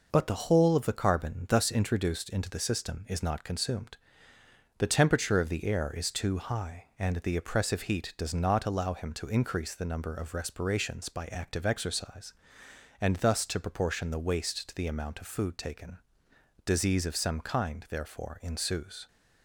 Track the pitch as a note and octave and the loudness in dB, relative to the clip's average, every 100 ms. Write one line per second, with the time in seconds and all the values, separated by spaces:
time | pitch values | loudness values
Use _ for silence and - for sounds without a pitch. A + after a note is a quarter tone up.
0 | _ D#3 - G2+ - E3 E3 D#3+ - - | _ 2 4 -4 6 8 8 6 2 2
1 | G#2 F2 D#2+ F#2 F2+ A2+ - A2+ G#2 G#2+ | 4 4 0 -6 4 4 4 2 2 2
2 | F#2 E2 - G2 - - - A#2 - D#2+ | 2 0 -2 -4 -2 -4 -2 -2 -4 -8
3 | F#2 F#2 E2+ D2+ - E2+ - A2+ - - | -4 -2 -2 -2 -4 -4 -2 -2 -6 -18
4 | _ - - - - - _ _ G2+ - | _ -20 -20 -20 -20 -20 _ _ 2 6
5 | D3+ D3 - G2 D#2+ E2+ G#2 G2+ D2 D2 | 6 6 4 2 4 0 0 0 0 -2
6 | F2 - G2+ F#2 - A#2 F2 E2+ - - | -4 0 0 0 -2 -4 -4 -10 -18 -4
7 | F#2+ F2 - F2 - F#2+ - G#2 - F#2+ | 0 0 0 -2 0 0 0 -2 -2 -2
8 | - - D#2 E2+ F2+ G#2+ - F#2+ F#2 F2 | -4 -6 -2 0 2 2 2 0 -2 -4
9 | D#2 - - A2+ B2 F2+ D#2+ - F2 D#2+ | -6 -8 0 0 2 -2 -4 -6 -4 -2
10 | E2 D#2+ E2 F2 - - F2+ G#2 - E2+ | -4 -6 -6 -6 -6 -4 -2 0 -2 -6
11 | - - E2+ F2 E2+ E2+ F#2+ A2+ F2+ - | -8 -8 -8 -8 -6 -2 0 0 -2 -4
12 | - F#2 - _ - - - - - - | -8 -14 -18 _ -20 -20 -20 -20 -20 -2
13 | G2 F2+ A#2 G#2+ - G2+ - - F2 - | 0 4 4 2 0 -4 -4 -2 -2 0
14 | E2+ D#2+ E2+ F2 - - - - F2 D2+ | -4 -2 0 0 0 -6 -8 -4 -4 -2
15 | D2+ - - - F#2+ E2+ F2 D2+ E2+ F2 | -6 -8 -8 -4 -4 -4 -10 -10 -14 -16
16 | _ _ _ _ _ _ - F2 F#2+ F#2+ | _ _ _ _ _ _ 2 4 4 4
17 | E2+ - F2 D#2+ - C3 F2+ D2+ - D#2 | 2 -2 -2 -2 -2 -2 -2 -6 -6 -6
18 | D2+ - - D2+ F2 D#2+ - F2 - - | -6 -10 -10 -8 -6 -4 -2 -2 -4 -14
19 | - _ _ _ | -16 _ _ _